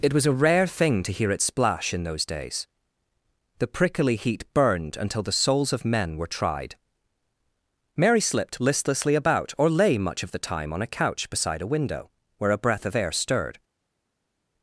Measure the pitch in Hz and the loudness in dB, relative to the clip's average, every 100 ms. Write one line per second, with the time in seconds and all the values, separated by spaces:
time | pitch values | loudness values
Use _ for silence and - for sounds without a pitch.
0 | 143 143 143 131 151 175 185 - 160 107 | 2 2 2 4 4 4 2 2 2 2
1 | 90 98 107 98 - - 117 87 - 90 | 0 -2 0 2 0 2 0 0 -4 -4
2 | 82 78 - 78 64 - - _ _ _ | -4 -4 -4 -4 -6 -8 -10 _ _ _
3 | _ _ _ _ _ _ 123 - 180 - | _ _ _ _ _ _ -6 0 0 2
4 | 135 113 123 104 - 147 131 90 78 - | 0 2 -2 -4 -2 4 4 2 -2 -6
5 | 101 110 98 - - 139 139 131 117 113 | -4 -4 -2 0 2 2 2 0 0 0
6 | 87 78 85 - 92 73 65 - _ _ | -2 -4 -6 -2 -2 -2 -8 -14 _ _
7 | _ _ _ _ _ _ _ _ _ - | _ _ _ _ _ _ _ _ _ 0
8 | 196 233 - 117 - - 127 143 - 135 | 4 4 2 -2 -4 -2 0 0 0 0
9 | 147 147 160 120 - - 156 160 208 117 | 2 2 2 0 -2 0 2 4 2 2
10 | 92 - 90 90 - 82 76 82 113 - | -2 -4 -8 -8 -6 -6 -4 -6 -6 -2
11 | 147 - - - 87 80 95 156 123 73 | -2 -2 -6 -4 -2 -4 -4 -2 -2 -4
12 | - _ _ _ 101 104 123 104 101 117 | -10 _ _ _ 0 2 0 0 -2 -2
13 | 87 - - 127 67 - _ _ _ _ | -2 -2 -2 -2 -2 -10 _ _ _ _
14 | _ _ _ _ _ _ | _ _ _ _ _ _